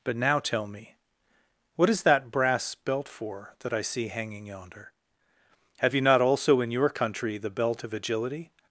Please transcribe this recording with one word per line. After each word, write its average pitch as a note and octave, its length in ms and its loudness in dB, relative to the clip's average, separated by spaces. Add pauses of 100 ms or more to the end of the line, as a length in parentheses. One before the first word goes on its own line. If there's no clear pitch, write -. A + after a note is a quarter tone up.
But B2 120 -2
now C3+ 240 0
tell G#2+ 280 -2
me, G#2 300 -16 (760)
what F3 140 4
is A3+ 140 -2
that C3+ 280 4
brass B2+ 440 0
belt C#3 320 -4
for G#2 520 -12
that A#2 140 -6
I A2 80 -2
see A2+ 260 -4
hanging G#2 400 -10
yonder?" F#2+ 460 -16 (840)
"Have B2+ 180 2
you C3+ 60 2
not C3+ 200 6
also C3 400 4
in A#2 100 -2
your C3 180 2
country A2 480 -4
the G#2 120 -6
belt A#2 340 -2
of A2+ 100 -10
agility?" A#2+ 580 -6 (180)